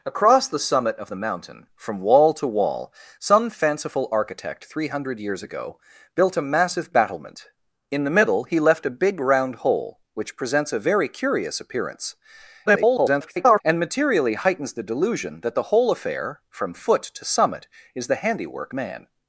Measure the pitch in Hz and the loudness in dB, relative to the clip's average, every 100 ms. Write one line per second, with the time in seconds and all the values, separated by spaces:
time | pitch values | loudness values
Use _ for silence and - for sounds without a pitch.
0 | - - 214 262 254 147 - 135 117 - | -8 2 6 6 4 -4 0 2 2 -4
1 | 101 95 107 90 80 62 _ _ - 101 | -10 -6 -6 -6 -10 -20 _ _ -8 -4
2 | 95 135 156 156 139 107 90 62 64 - | 6 8 8 2 -4 0 0 -2 -10 -16
3 | - - - 208 233 - 156 147 151 139 | -20 -14 2 4 4 0 0 0 -4 -4
4 | 127 110 104 98 82 73 - 151 151 143 | 0 -2 -2 -6 -10 -10 -10 -8 -6 -4
5 | 135 113 104 95 87 73 - - _ - | -6 -6 -6 -6 -8 -10 -10 -12 _ -20
6 | _ - 185 175 139 151 175 - 156 120 | _ 0 2 2 0 0 0 -2 0 2
7 | 104 85 71 - - _ _ _ _ 139 | 2 -4 -12 -20 -20 _ _ _ _ -4
8 | 143 180 117 98 127 165 151 160 - 123 | 0 2 2 0 0 2 4 2 -2 -2
9 | 190 185 131 135 131 113 139 90 101 - | -2 0 0 2 0 -2 0 0 -2 -14
10 | _ - 104 - 127 143 147 117 120 202 | _ -10 -10 -8 -2 -2 -2 -2 0 0
11 | 147 - 269 175 80 - - 123 80 - | -2 -4 -4 -2 -4 -8 -8 -6 -6 -8
12 | - - _ - - - - 202 226 254 | -14 -14 _ -20 -20 -6 2 4 4 4
13 | 135 143 - 175 247 208 156 170 170 254 | 2 0 -2 2 4 4 2 0 -2 -2
14 | 294 196 123 104 190 185 131 - 101 117 | 0 2 2 2 0 0 -8 -8 -6 -2
15 | 208 190 85 80 117 127 - 214 247 175 | -2 -2 -6 -6 -4 -4 0 2 2 -2
16 | - - 123 147 _ - - - - 214 | -4 -6 -6 -10 _ -8 -8 -6 0 0
17 | - - - - 180 78 - - _ 131 | -2 -14 -6 0 0 -2 -14 -20 _ -10
18 | 120 131 - 208 78 67 73 131 107 60 | -4 -2 -2 -4 -8 -10 -8 -8 -8 -10
19 | - _ | -18 _